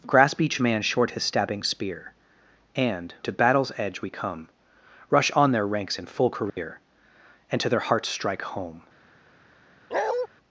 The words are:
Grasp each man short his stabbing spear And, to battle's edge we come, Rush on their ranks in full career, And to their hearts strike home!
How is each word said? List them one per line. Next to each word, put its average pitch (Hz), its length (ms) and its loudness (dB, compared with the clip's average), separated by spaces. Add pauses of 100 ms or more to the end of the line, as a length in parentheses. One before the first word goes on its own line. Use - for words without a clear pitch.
Grasp 139 360 6
each 156 180 0
man 117 220 2
short 117 300 2
his - 120 -6
stabbing 101 400 -2
spear - 500 -6 (640)
And, 95 460 -2
to 110 100 -4
battle's 127 460 4
edge 101 240 -6
we 98 80 -8
come, 82 400 -8 (600)
Rush 143 220 4
on 143 200 4
their 107 140 2
ranks 101 320 -4
in 90 60 -12
full 120 260 0
career, 92 500 -6 (720)
And 123 120 -2
to 120 80 -2
their 113 180 0
hearts 113 220 2
strike 98 320 -4
home! 85 420 -10 (1700)